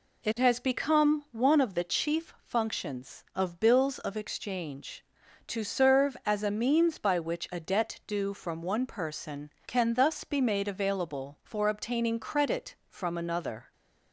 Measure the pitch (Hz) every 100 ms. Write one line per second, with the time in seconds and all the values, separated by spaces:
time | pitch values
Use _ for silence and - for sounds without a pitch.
0 | _ _ 220 226 254 240 262 - - 311
1 | 294 302 - 220 254 302 240 175 175 -
2 | - 311 330 - _ 240 220 - 170 127
3 | 131 - _ - 185 175 220 247 277 254
4 | 196 208 208 - 208 190 156 139 - -
5 | _ _ _ - - 233 208 - 262 269
6 | 277 247 - 208 208 208 240 311 339 -
7 | 202 180 160 170 - 175 160 190 233 -
8 | - 208 196 196 175 165 170 220 254 -
9 | 160 - - 143 147 _ - 247 233 233
10 | 285 - - 285 247 202 196 185 196 196
11 | 165 139 135 151 _ 214 208 214 - 240
12 | 233 226 - 294 277 180 - - _ -
13 | 175 170 170 170 151 110 - _ _ _
14 | _